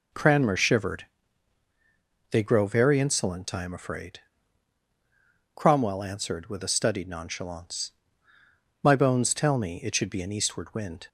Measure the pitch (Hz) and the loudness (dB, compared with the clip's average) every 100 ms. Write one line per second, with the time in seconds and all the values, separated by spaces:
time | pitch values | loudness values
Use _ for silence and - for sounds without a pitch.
0 | _ - 156 147 123 92 - 120 92 85 | _ 2 4 6 4 2 2 2 0 -8
1 | - _ _ _ _ _ _ _ _ _ | -14 _ _ _ _ _ _ _ _ _
2 | _ _ _ 117 104 117 101 117 131 139 | _ _ _ 0 4 2 4 4 4 4
3 | 139 - 98 90 92 95 90 90 - 87 | 2 0 -2 -4 -8 -8 -8 -10 -10 -10
4 | 87 - _ _ _ _ _ _ _ _ | -12 -18 _ _ _ _ _ _ _ _
5 | _ _ _ _ _ - 170 147 110 95 | _ _ _ _ _ 2 4 4 2 -2
6 | 101 101 - 85 82 95 90 - 117 101 | -6 -8 -6 -6 -6 -8 -4 0 0 -2
7 | 87 82 85 - 92 85 85 - - _ | -6 -10 -10 -10 -10 -10 -12 -10 -10 _
8 | _ _ _ _ _ _ _ _ 147 135 | _ _ _ _ _ _ _ _ 4 6
9 | 135 127 117 - 151 135 92 87 110 - | 4 4 0 0 0 0 -2 -6 -4 -4
10 | 101 98 90 104 - - 85 113 101 82 | -4 -6 -6 -4 -4 -6 -10 -8 -8 -12
11 | - | -14